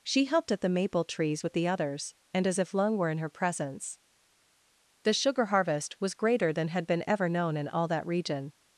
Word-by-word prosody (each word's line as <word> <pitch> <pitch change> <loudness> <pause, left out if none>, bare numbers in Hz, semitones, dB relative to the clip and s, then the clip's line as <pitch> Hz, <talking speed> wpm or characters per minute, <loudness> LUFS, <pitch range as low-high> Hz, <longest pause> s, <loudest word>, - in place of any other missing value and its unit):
She 270 0 +3
helped 320 -1 +1
at 200 - 0
the 190 - +1
maple 180 -1 +1
trees 155 -1 -2
with 170 0 -3
the 170 0 +1
others; 155 -5 -2 0.2
and 185 +1 +2
as 190 0 +1
if 185 +1 0
lung 205 +3 +2
were 175 -4 +1
in 160 0 -2
her 160 0 -4
presence, 155 -4 -4 1.0
the 215 0 +4
sugar 250 +2 +3
harvest 180 -7 +1
was 195 -1 -1
greater 220 -8 +3
than 160 0 -1
had 180 +1 -2
been 170 -1 0
ever 195 -3 +2
known 170 -2 0
in 145 -1 -4
all 165 0 0
that 160 -1 -2
region. 155 -5 -3
175 Hz, 210 wpm, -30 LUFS, 160-195 Hz, 1.0 s, the